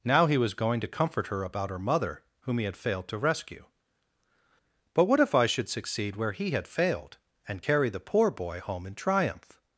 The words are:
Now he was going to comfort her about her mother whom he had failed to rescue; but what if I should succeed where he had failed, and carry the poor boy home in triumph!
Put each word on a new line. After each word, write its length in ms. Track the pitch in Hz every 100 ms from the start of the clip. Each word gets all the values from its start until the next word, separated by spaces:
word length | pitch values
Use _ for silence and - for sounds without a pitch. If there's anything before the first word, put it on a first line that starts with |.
Now 220 | 120 147
he 120 | 165 143
was 160 | 117
going 260 | - 113 120
to 60 | 110
comfort 400 | - 160 - -
her 160 | 98
about 260 | 95 101 98
her 100 | 90
mother 440 | 101 156 98 71 _ _
whom 160 | - 120
he 80 |
had 100 | 104 -
failed 300 | 120 92 92
to 80 | 107
rescue; 480 | 143 156 - - - _ _ _ _ _ _ _ _ _ _ _ _
but 120 | -
what 140 | 185 269
if 160 | -
I 100 | 135
should 240 | 117 - 117
succeed 460 | - - - 104
where 160 | 101 110
he 200 | 95 196
had 160 | 123 -
failed, 500 | - 180 98 - - _ _ -
and 160 | 98
carry 280 | - 147 131
the 100 | 95
poor 320 | - 202 220
boy 300 | 123 87 85
home 260 | - 92 92
in 80 |
triumph! 640 | 98 - 196 143 - _ - _